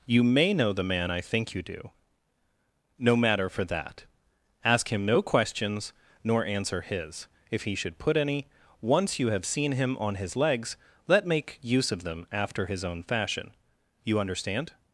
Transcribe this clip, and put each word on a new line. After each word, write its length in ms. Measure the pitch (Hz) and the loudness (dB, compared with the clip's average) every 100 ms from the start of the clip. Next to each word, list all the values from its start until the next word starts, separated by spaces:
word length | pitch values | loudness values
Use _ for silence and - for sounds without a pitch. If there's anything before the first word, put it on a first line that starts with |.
You 180 | - 120 | 4 4
may 300 | 120 131 180 | 6 4 4
know 200 | 196 110 | 4 2
the 100 | 95 | 0
man 280 | 92 90 87 | 0 0 0
I 100 | 87 | -4
think 340 | - 113 110 | -2 -2 -2
you 80 | 92 | -8
do. 280 | 85 90 - _ _ _ _ _ _ _ _ _ _ _ | -8 -12 -14 _ _ _ _ _ _ _ _ _ _ _
No 180 | 120 120 | 4 6
matter 340 | 117 104 95 | 4 2 0
for 140 | - 92 | -2 -2
that. 380 | 85 71 - - _ _ _ _ _ | -4 -6 -16 -20 _ _ _ _ _
Ask 280 | 117 120 - | 4 4 2
him 140 | 104 101 | 0 4
no 160 | 120 | 2
questions, 680 | - 123 110 - 104 104 - _ _ _ | 4 2 2 -2 -4 -4 -8 _ _ _
nor 200 | 110 113 | 0 0
answer 380 | 92 101 98 90 | 0 -4 -2 -6
his, 460 | - 98 78 - - _ _ | -4 -6 -6 -14 -18 _ _
if 140 | 113 | -6
he 100 | 113 | -4
should 240 | 95 - - | -4 -6 -4
put 180 | - 156 | 0 2
any. 320 | 143 143 - _ _ _ | 0 -2 -6 _ _ _
Once 380 | 110 156 196 - | 2 2 2 0
you 80 | 120 | 0
have 180 | 101 - | 0 -2
seen 260 | - 143 | -2 0
him 240 | 131 127 131 | 0 -2 -2
on 180 | 104 98 | -4 -2
his 200 | 95 123 | -4 0
legs, 400 | 156 123 113 - _ _ - | 0 0 -4 -14 _ _ 2
let 180 | 196 175 | 2 4
make 320 | 160 - - | -2 -4 -14
use 300 | 117 127 131 | 0 2 2
of 120 | 98 | -4
them 220 | 90 82 85 | -6 -8 -6
after 340 | 104 104 - 95 | -4 -2 -4 -4
his 180 | 95 | -4
own 180 | 90 85 | -4 -6
fashion. 500 | - 117 101 - - _ _ _ _ _ | -4 -4 -2 -6 -10 _ _ _ _ _
You 160 | 110 104 | 0 0
understand?" 520 | 95 90 - 104 165 _ _ | 0 -4 -4 -4 -6 _ _